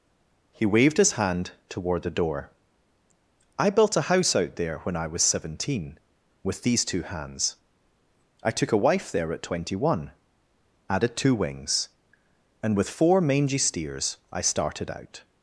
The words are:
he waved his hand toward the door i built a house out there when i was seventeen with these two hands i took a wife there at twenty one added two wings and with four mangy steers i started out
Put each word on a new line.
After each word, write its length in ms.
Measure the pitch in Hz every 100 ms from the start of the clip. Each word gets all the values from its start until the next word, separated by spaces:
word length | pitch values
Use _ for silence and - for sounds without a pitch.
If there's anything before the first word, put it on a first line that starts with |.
| _ _ _ _ _ -
he 100 | 110
waved 320 | 110 139 151
his 140 | -
hand 380 | - 98 90 90 - _
toward 360 | - 87 87
the 180 | 87 82
door 300 | 82 71 - _ _ _ _ _ _ _ _ _ _ -
i 120 | 175
built 260 | 202 214 170
a 120 | 139
house 280 | 185 180 107
out 180 | 82
there 240 | - 82 76
when 160 | - 85
i 120 | 80
was 160 | 85
seventeen 760 | - 95 82 78 - 131 73 78 _ _ _ _
with 180 | 95 92
these 220 | 123 120
two 180 | - 92
hands 540 | - 82 69 69 - - _ _ _ _ _ _ _ _
i 120 | 113
took 200 | - 139
a 140 | 107 123
wife 240 | 190 -
there 220 | 92 82
at 100 | 82
twenty 320 | - 87 85
one 380 | 95 147 104 69 _ _ _ _ _ _ _ _
added 280 | 95 120 -
two 180 | 135
wings 540 | 117 78 67 67 - - _ _ _ _ _ _ _
and 140 | 113 101
with 200 | 98 -
four 240 | 160 190
mangy 380 | 156 139 143 135
steers 600 | - 92 76 69 - - _
i 100 | 90
started 500 | - - 76 - -
out 320 | - - - _ _